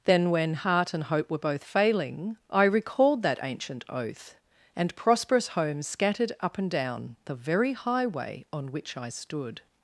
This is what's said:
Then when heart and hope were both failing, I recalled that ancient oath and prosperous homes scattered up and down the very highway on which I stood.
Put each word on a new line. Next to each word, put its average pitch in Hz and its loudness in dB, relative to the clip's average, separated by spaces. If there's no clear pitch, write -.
Then 175 6
when 160 2
heart 180 0
and 156 -4
hope 156 0
were 160 -2
both 147 -2
failing, 202 0
I 196 4
recalled 226 4
that 151 2
ancient 127 -8
oath 117 -8
and 175 -2
prosperous 233 4
homes 151 -2
scattered 208 0
up 175 -4
and 190 -2
down 123 -4
the 147 -6
very 170 0
highway 165 -4
on 139 -6
which 143 -8
I 120 -8
stood. 127 -8